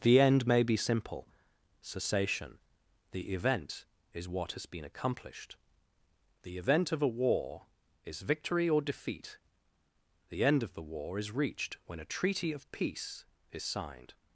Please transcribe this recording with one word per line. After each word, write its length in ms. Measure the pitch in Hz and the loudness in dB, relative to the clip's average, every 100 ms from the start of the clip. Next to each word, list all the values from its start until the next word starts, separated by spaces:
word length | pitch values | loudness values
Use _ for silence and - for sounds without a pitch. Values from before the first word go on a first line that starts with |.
The 180 | 117 127 | 8 8
end 280 | 135 135 120 | 8 6 6
may 160 | 120 | 4
be 140 | 117 110 | 4 2
simple 500 | - 117 - 71 - _ _ _ _ _ | 2 -2 -2 -10 -10 _ _ _ _ _
cessation; 760 | - 95 - 101 98 - 69 - _ _ _ _ _ | -12 -8 -2 0 0 -2 -8 -16 _ _ _ _ _
the 220 | 92 - | -8 -4
event 520 | 92 110 117 73 - - _ _ | 0 2 0 -4 -12 -14 _ _
is 140 | 85 87 | -10 -4
what 260 | 90 85 | -4 -4
has 120 | - | -8
been 180 | - 85 | -10 -10
accomplished; 760 | 73 - 127 123 67 - - - _ _ _ _ _ _ _ _ | -12 -4 -4 -4 -10 -16 -16 -20 _ _ _ _ _ _ _ _
the 160 | 90 90 | -10 -2
event 340 | 92 156 170 | 2 4 2
of 120 | 147 | 0
a 40 | 143 | 0
war 600 | 113 127 92 67 78 - _ _ _ | 2 2 2 0 -10 -16 _ _ _
is 180 | - 80 | -12 -8
victory 460 | 95 156 - 175 170 | -2 -2 0 0 2
or 140 | 151 | 2
defeat; 560 | 147 - - 90 - - _ _ _ _ _ _ _ _ _ | 0 -6 -8 -8 -12 -20 _ _ _ _ _ _ _ _ _
the 140 | 85 | 2
end 200 | 127 147 | 4 4
of 100 | 110 | 0
the 80 | - | -6
war 380 | 80 80 76 98 | -8 -8 -4 -4
is 120 | 104 | -4
reached 460 | 117 143 - - - | -2 -2 -4 -10 -10
when 140 | - 82 | -10 -10
a 60 | |
treaty 460 | 82 - 190 190 165 | -8 -2 -2 0 -4
of 200 | 151 - | -6 -12
peace 540 | - 156 - - - - _ _ | -4 -4 -4 -12 -12 -18 _ _
is 120 | 80 | -10
signed. 520 | - 104 78 64 62 - _ | -6 -6 -6 -10 -18 -20 _